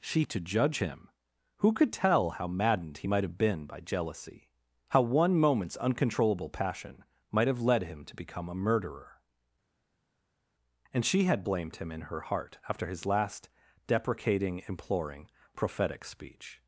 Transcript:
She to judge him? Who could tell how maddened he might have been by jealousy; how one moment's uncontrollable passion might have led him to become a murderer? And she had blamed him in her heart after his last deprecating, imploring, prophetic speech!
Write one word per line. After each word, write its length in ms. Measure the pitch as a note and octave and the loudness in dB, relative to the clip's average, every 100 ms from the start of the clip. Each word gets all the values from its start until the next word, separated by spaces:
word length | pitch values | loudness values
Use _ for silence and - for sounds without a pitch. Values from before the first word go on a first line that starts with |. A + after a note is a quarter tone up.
She 220 | - D#3+ | 0 0
to 140 | D3+ F#2+ | 0 -4
judge 400 | E2+ G2+ D3 D3 | -2 2 2 0
him? 320 | E2+ C2+ - _ _ _ _ _ | -4 -4 -16 _ _ _ _ _
Who 160 | G#3+ | 2
could 180 | A3 C4+ | 6 2
tell 400 | - F#3+ D#3+ F2 | 4 4 4 2
how 160 | - F2 | -2 -4
maddened 520 | F2+ A2 G#2 E2 D2 | 2 2 2 -2 -6
he 80 | |
might 180 | F#2+ G2+ | 0 2
have 160 | F#2+ F2+ | 0 0
been 260 | A2 F2 | 0 0
by 160 | D2 D2+ | -6 -12
jealousy; 680 | D#2+ F#2+ E2 - - - _ _ _ _ _ | -4 -4 -2 -6 -14 -18 _ _ _ _ _
how 120 | C#3 | 2
one 340 | A#2+ C3+ F3 | 4 2 4
moment's 400 | F3 D3+ B2 F2 | 4 4 2 -2
uncontrollable 760 | - B2 B2 B2+ - A2 F#2 D#2 | -2 -2 2 0 2 2 2 -4
passion 520 | - F#2+ - - C2 - _ _ | -2 -4 -4 -12 -16 -20 _ _
might 160 | G#2+ A#2+ | 2 2
have 160 | B2 | 2
led 200 | A#2+ A#2+ | 2 2
him 220 | E2+ D#2 | 0 -10
to 100 | D2 | -12
become 320 | - E2 - E2+ | -12 -10 -6 -6
a 80 | |
murderer? 680 | F2+ G2+ A2+ E2+ C#2 - - _ _ _ _ _ _ _ _ _ _ _ _ _ _ _ _ _ | -2 2 2 0 -10 -16 -20 _ _ _ _ _ _ _ _ _ _ _ _ _ _ _ _ _
And 120 | C3 | -2
she 200 | - F#3+ | 2 2
had 180 | F3+ A#2+ | 4 2
blamed 360 | F#2+ F2+ D#2+ - | 0 -2 -2 -8
him 140 | E2 | -8
in 100 | D#2+ | -8
her 180 | D#2 D#2+ | -6 -8
heart 400 | - F#2+ C#2+ - - | -4 -4 -4 -16 -8
after 160 | - F2 | -4 -4
his 220 | F2+ G2 | -4 0
last 420 | G2+ G#2 - - _ _ _ - | 0 0 -6 -18 _ _ _ -2
deprecating, 760 | A2+ - A#2 - G2+ F#2+ F2+ - | 0 0 -2 0 0 0 -4 -8
imploring, 640 | F#2 - F#2+ D#2 C#2+ D#2 _ _ - | -10 -2 -2 -2 -10 -18 _ _ -4
prophetic 480 | G#2+ - F2+ C#2 | -4 0 -2 -2
speech! 580 | - - C#2+ - - - | -14 -14 -18 -16 -20 -20